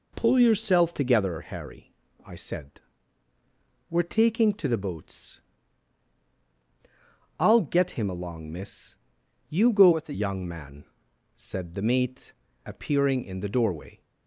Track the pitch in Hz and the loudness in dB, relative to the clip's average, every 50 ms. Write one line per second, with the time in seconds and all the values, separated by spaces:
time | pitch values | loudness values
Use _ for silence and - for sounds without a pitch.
0 | _ _ _ - - 233 254 254 240 233 220 - - - 190 175 175 165 - - | _ _ _ -2 0 2 4 6 6 4 4 2 2 2 4 4 4 2 0 -4
1 | 135 127 123 110 95 92 85 80 - - 101 87 76 65 60 - - _ _ _ | 2 4 4 2 2 0 -4 -6 -8 -8 -8 -8 -8 -10 -12 -16 -20 _ _ _
2 | _ _ _ _ _ 95 90 - - - - 85 73 69 _ - _ _ _ _ | _ _ _ _ _ -14 -12 -8 -6 -6 -6 -6 -8 -12 _ -20 _ _ _ _
3 | _ _ _ _ _ _ _ _ _ _ _ _ _ _ _ _ _ _ 165 170 | _ _ _ _ _ _ _ _ _ _ _ _ _ _ _ _ _ _ -2 -2
4 | 170 - - 220 226 233 220 - 226 214 202 - - 131 120 107 92 98 85 78 | -2 0 2 2 2 2 2 2 0 0 2 0 -2 -2 -2 0 -2 -6 -6 -6
5 | - - - - - - - - _ _ _ _ _ _ _ _ _ _ _ _ | -12 -14 -14 -12 -12 -12 -14 -16 _ _ _ _ _ _ _ _ _ _ _ _
6 | _ _ _ _ _ _ _ _ _ _ _ _ _ _ _ _ _ _ _ _ | _ _ _ _ _ _ _ _ _ _ _ _ _ _ _ _ _ _ _ _
7 | _ _ _ _ _ _ _ - 156 190 226 240 165 135 - 170 180 180 - - | _ _ _ _ _ _ _ 2 4 4 4 4 2 2 2 0 0 0 -2 -2
8 | 107 98 92 87 90 87 85 82 80 78 80 90 101 - - - - - - _ | -2 -2 -2 -4 -6 -6 -6 -8 -8 -8 -6 -6 -6 -8 -8 -10 -10 -12 -14 _
9 | _ _ _ _ _ _ _ _ _ _ 147 170 220 247 214 190 196 180 165 160 | _ _ _ _ _ _ _ _ _ _ 0 2 2 2 6 8 8 8 8 4
10 | - - 147 92 101 98 98 95 92 85 85 82 71 69 69 73 - _ _ _ | -2 -6 -4 -2 -2 0 0 -2 -4 -4 -6 -6 -8 -12 -14 -16 -18 _ _ _
11 | _ _ _ _ _ _ _ - - - - 95 90 82 85 98 101 113 123 131 | _ _ _ _ _ _ _ -14 -10 -6 -6 -6 -6 -4 -4 -2 0 2 2 2
12 | 127 127 127 - - - _ _ _ _ _ _ _ 117 104 _ - - 147 139 | 0 -2 -6 -14 -20 -20 _ _ _ _ _ _ _ -14 -12 _ -6 -2 0 0
13 | 139 139 135 131 90 95 92 95 98 101 110 127 117 104 85 73 67 - - _ | 2 2 0 -2 -4 -6 -6 -6 -4 -2 0 0 0 0 -2 -4 -10 -14 -18 _
14 | _ _ _ _ _ | _ _ _ _ _